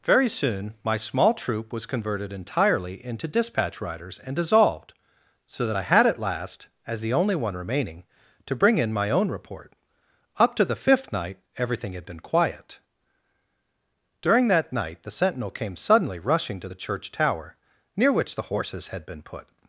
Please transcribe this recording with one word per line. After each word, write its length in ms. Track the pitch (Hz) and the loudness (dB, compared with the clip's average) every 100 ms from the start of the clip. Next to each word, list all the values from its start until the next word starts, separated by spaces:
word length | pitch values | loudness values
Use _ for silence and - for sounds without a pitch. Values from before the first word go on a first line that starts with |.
Very 260 | - 240 262 | 4 4 4
soon 440 | - 135 98 104 - | 0 -2 -2 -6 -4
my 140 | 110 110 | 0 0
small 360 | - 131 180 | 0 4 4
troop 400 | 233 - 110 113 | 4 -2 -2 -4
was 120 | 113 - | -8 -4
converted 460 | 123 107 101 98 | -4 -2 -4 -4
entirely 720 | 98 92 - 202 135 90 95 | -8 -4 2 2 2 -2 -8
into 240 | 123 113 156 | -8 -6 -2
dispatch 540 | 226 233 - 90 - | -2 0 -2 -2 -4
riders 360 | 95 80 87 - | -8 -8 -12 -12
and 160 | 131 139 | -6 -4
dissolved, 580 | 165 220 175 78 - _ _ _ _ _ _ | 2 4 4 2 -14 _ _ _ _ _ _
so 200 | - 117 | -4 -2
that 120 | |
I 60 | 98 | 0
had 240 | 95 180 | 4 4
at 140 | 233 165 | 4 0
last, 480 | 104 82 92 - - _ | -4 -4 -8 -12 -16 _
as 160 | - 113 | -8 -4
the 120 | 110 | 0
only 220 | 131 208 | 2 2
one 200 | 170 110 | 0 -2
remaining, 480 | 90 90 139 101 82 - _ _ _ | -4 -4 -2 -4 -8 -20 _ _ _
to 100 | - | -6
bring 220 | 127 202 214 | 2 4 4
in 160 | 110 | 2
my 160 | 107 104 | 2 2
own 200 | 139 208 | 2 0
report. 440 | 101 - 87 - _ _ _ _ _ _ - | -4 -10 -16 -16 _ _ _ _ _ _ 2
Up 180 | 233 | 2
to 100 | - | 4
the 100 | 170 | 0
fifth 360 | 113 - 269 - | 2 4 4 2
night 280 | 98 87 95 _ - | -4 -4 -8 _ -4
everything 360 | 120 120 101 | -2 -2 -4
had 120 | 90 | -8
been 140 | 85 85 | -10 -14
quiet. 600 | - 165 151 - _ - _ _ _ _ _ _ _ _ _ _ _ _ _ _ | 0 2 2 -2 _ -20 _ _ _ _ _ _ _ _ _ _ _ _ _ _
During 260 | 160 226 240 | 2 4 6
that 260 | 175 151 | 4 2
night 300 | 127 82 85 | -4 -4 -8
the 80 | - | -12
sentinel 400 | - 190 127 104 | 0 0 0 -6
came 240 | - 107 | -4 -6
suddenly 440 | 90 - 220 151 90 | -6 4 4 4 -4
rushing 400 | 95 156 - 98 | 0 0 0 -6
to 100 | 92 | -8
the 80 | |
church 360 | 92 - 98 - | -10 -6 -6 -6
tower 460 | - 151 87 78 _ _ _ _ - | -2 0 0 -8 _ _ _ _ 0
near 140 | 269 | 2
which 240 | 220 - | 2 -2
the 140 | - - | -6 -4
horses 400 | 101 87 92 - | -4 -4 -8 -8
had 160 | 92 | -10
been 180 | 82 80 | -10 -14
put. 240 | - - - _ | -12 -14 -16 _